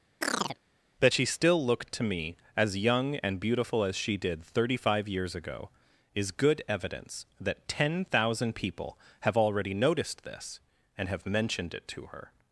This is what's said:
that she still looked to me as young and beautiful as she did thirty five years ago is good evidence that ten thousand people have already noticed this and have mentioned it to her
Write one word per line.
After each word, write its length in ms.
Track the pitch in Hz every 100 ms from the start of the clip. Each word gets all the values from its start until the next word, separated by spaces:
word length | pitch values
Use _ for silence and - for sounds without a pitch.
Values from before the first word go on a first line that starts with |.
| _ _ - - 143 - _ _ _ _
that 140 | 131
she 140 | -
still 380 | 123 - 165 175
looked 280 | 127 120 -
to 100 | -
me 340 | 113 90 80 85 _
as 220 | - 107 98
young 400 | 110 123 135 147
and 220 | 98 95
beautiful 440 | 107 120 117 117
as 140 | 98 -
she 180 | -
did 280 | 101 92 82
thirty 340 | - 120 117 127
five 320 | 113 104 104
years 260 | 92 92
ago 340 | 87 78 58 - _ _ _ _
is 180 | 104 98
good 320 | - 139 156 -
evidence 560 | 104 95 65 - - - _
that 280 | 95 87 -
ten 380 | - 147 175
thousand 520 | 190 117 113 113 117
people 440 | - 101 - 69 - - _
have 160 | 110 110
already 360 | 107 104 95
noticed 500 | 95 135 165 117 -
this 380 | - - - - _ _ _
and 140 | - 92
have 160 | 92
mentioned 480 | - 104 110 - 87
it 140 | - -
to 200 | - -
her 260 | - - _ _